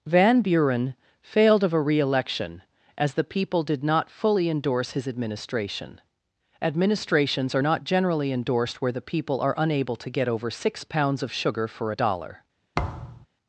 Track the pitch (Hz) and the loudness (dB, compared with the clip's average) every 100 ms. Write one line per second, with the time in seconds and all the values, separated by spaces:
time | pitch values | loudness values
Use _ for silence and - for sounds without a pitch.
0 | - 175 202 247 196 165 143 120 131 127 | 4 6 6 6 4 2 4 2 -2 -6
1 | _ _ - 214 220 214 185 160 143 151 | _ _ -2 4 6 6 4 2 2 2
2 | 139 135 - - 87 85 _ _ _ - | 2 0 0 -6 -6 -10 _ _ _ -4
3 | 143 - 151 196 190 175 151 139 147 156 | -2 0 -2 -2 0 -2 0 -2 2 0
4 | - - 220 208 170 156 139 123 127 143 | 0 -2 0 2 0 0 0 -2 -2 -6
5 | 131 120 113 104 - 120 101 - - - | -6 -6 -6 -6 -6 -4 -4 -8 -12 -16
6 | _ _ _ _ _ _ 165 151 190 208 | _ _ _ _ _ _ -4 0 0 0
7 | - 156 143 - 131 139 147 160 139 185 | 2 2 2 0 -2 0 0 -2 0 0
8 | 185 160 139 127 117 120 120 - 127 123 | 2 0 -2 -2 0 0 -2 -2 -4 -4
9 | - 165 143 131 135 - 160 147 131 117 | -4 -6 -2 -2 0 0 0 0 -2 -4
10 | 127 135 120 113 117 - - - - 160 | -4 -2 0 -2 -4 -4 -4 -4 -6 0
11 | 139 139 123 - 151 110 113 - 110 107 | 0 0 -4 -2 -2 -2 -4 -4 -6 0
12 | 117 92 78 - _ _ _ - - - | 0 0 -6 -16 _ _ _ -4 -4 -8
13 | - - - _ | -14 -16 -20 _